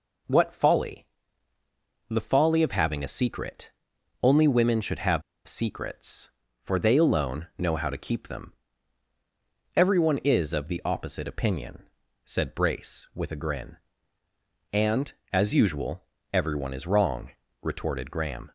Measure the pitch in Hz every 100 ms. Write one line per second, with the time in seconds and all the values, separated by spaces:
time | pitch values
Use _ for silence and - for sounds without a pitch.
0 | _ _ - 139 - - 147 170 57 -
1 | _ _ _ _ _ _ _ _ _ _
2 | _ 113 - 135 160 160 160 101 80 73
3 | 71 - 123 - 57 - - _ _ _
4 | _ _ 127 147 156 120 117 113 - 87
5 | 95 82 - _ - - 113 - 55 -
6 | - - - _ _ _ - 95 110 135
7 | 160 85 69 69 85 - 85 80 78 67
8 | - 117 - 58 - _ _ _ _ _
9 | _ _ _ _ _ _ _ - 180 190
10 | 160 139 139 113 76 76 71 87 - 87
11 | 76 - 71 - 110 85 - - - _
12 | _ _ - - 73 - 87 65 - -
13 | - - 82 76 78 69 57 - _ _
14 | _ _ _ _ _ _ _ 104 107 113
15 | 143 _ _ 92 104 147 101 76 64 87
16 | _ _ _ 95 78 76 67 65 82 104
17 | 90 60 55 _ _ _ 80 - 82 67
18 | 64 80 78 60 53